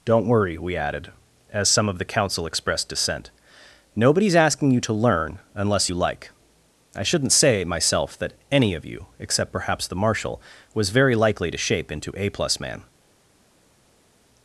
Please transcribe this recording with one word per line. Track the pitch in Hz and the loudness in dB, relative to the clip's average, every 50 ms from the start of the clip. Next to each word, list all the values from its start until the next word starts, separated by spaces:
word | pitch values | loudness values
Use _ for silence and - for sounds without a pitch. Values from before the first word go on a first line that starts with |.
| _ | _
Don't | - 113 117 92 | 4 2 4 4
worry," | 110 123 113 101 90 80 | 4 2 2 2 0 -2
we | 80 85 90 87 | -6 -6 -6 -4
added, | 80 73 73 71 73 - - - _ _ _ _ _ _ _ - | -4 -4 -4 -4 -6 -10 -12 -20 _ _ _ _ _ _ _ -6
as | 104 98 - | -2 0 2
some | - 117 107 | 2 2 0
of | 104 92 87 | 0 -2 -4
the | 95 | -8
Council | - - 117 101 95 - - 82 | -4 -2 -2 -2 -2 -4 -6 -6
expressed | 80 - - _ 92 82 - - - | -6 -8 -6 _ -4 -4 -4 -6 -6
dissent, | 69 - - - 82 65 55 - _ _ _ _ - - - - - _ _ _ _ | -6 -4 -4 -4 -4 -6 -10 -16 _ _ _ _ -20 -20 -20 -20 -20 _ _ _ _
"nobody's | 104 113 131 147 185 214 208 165 | 2 4 4 4 4 2 4 4
asking | 170 160 151 - - 151 139 | 4 4 4 2 2 2 2
you | 127 120 | 2 2
to | - - 110 | 2 -2 -2
learn | 104 113 120 101 82 80 78 - - - _ _ | 2 4 4 4 2 0 -4 -8 -14 -18 _ _
unless | 101 101 101 104 95 - - | -4 -2 0 0 0 0 -2
you | 90 | 0
like. | 87 87 78 62 - - - _ _ _ _ _ _ _ _ _ _ _ _ _ | 0 -2 -2 -2 -6 -14 -20 _ _ _ _ _ _ _ _ _ _ _ _ _
I | - | -6
shouldn't | 107 - - 165 135 127 | -2 0 0 0 2 2
say | - - - 143 113 98 87 | 2 4 4 4 4 2 0
myself | 85 87 82 - - 98 85 73 - - - | -2 -2 -2 -2 0 0 0 -2 -2 -6 -8
that | 90 - - _ _ _ | -8 -8 -8 _ _ _
any | 139 139 127 104 87 | 2 2 4 2 0
of | 78 - | -4 -8
you | - 57 57 - - _ _ | -12 -14 -14 -14 -18 _ _
except | - - - - 98 - | -8 -4 -2 -2 -2 -4
perhaps | - 98 - - 92 - - - | -4 -6 -4 -4 -4 -4 -4 -6
the | 87 | -4
Marshal | 87 104 113 107 - - 60 58 - - - - - - _ | 0 0 0 0 0 -4 -8 -8 -10 -14 -20 -20 -20 -20 _
was | _ 110 107 92 | _ -4 -2 2
very | 101 131 139 135 120 | 4 4 4 6 4
likely | 107 110 110 104 - 92 80 | 4 4 2 2 0 -4 -4
to | 71 | -4
shape | - - - 117 87 71 - | -4 -2 -2 -2 -2 -2 -6
into | 76 76 - - - | -8 -8 -8 -10 -6
a | - 101 101 | -4 -4 -4
'plus' | - - 80 67 - - | -4 -4 -4 -4 -4 -6
man. | 69 65 53 50 - _ _ _ _ _ _ _ _ _ _ _ _ _ _ _ _ _ _ _ _ _ _ _ _ _ _ _ _ _ _ _ | -6 -10 -10 -12 -16 _ _ _ _ _ _ _ _ _ _ _ _ _ _ _ _ _ _ _ _ _ _ _ _ _ _ _ _ _ _ _